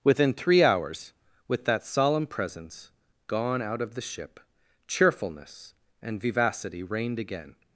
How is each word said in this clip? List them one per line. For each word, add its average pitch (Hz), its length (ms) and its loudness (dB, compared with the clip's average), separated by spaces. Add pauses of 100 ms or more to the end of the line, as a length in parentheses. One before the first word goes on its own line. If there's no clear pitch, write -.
Within 139 300 4
three 175 300 4
hours, 87 500 0 (340)
with - 180 -2
that 110 200 0
solemn 147 400 2
presence 85 640 -8 (380)
gone 120 340 -2
out 117 220 -4
of 110 100 -8
the 120 80 -8
ship, - 380 -12 (480)
cheerfulness - 880 -2 (260)
and 110 180 -8
vivacity 110 600 -2
reigned 110 380 -4
again. 85 340 -10 (220)